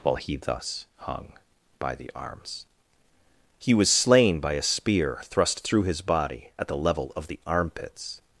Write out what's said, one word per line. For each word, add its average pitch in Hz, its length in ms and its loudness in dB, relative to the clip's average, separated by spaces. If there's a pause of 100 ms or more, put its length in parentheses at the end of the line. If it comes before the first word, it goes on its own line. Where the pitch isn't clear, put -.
While 65 120 2
he 69 220 -6
thus - 480 -8 (120)
hung - 360 -10 (460)
by 65 160 -2
the 64 200 -14
arms, - 500 -12 (920)
he 127 140 2
was 104 160 6
slain 120 500 6
by 73 140 -2
a 71 80 -2
spear 80 640 0
thrust - 340 0
through 107 240 2
his 87 180 -2
body 76 560 -2
at - 100 -6
the 73 100 -4
level 76 380 0
of 78 120 -8
the 80 180 -10
armpits. - 760 -4 (180)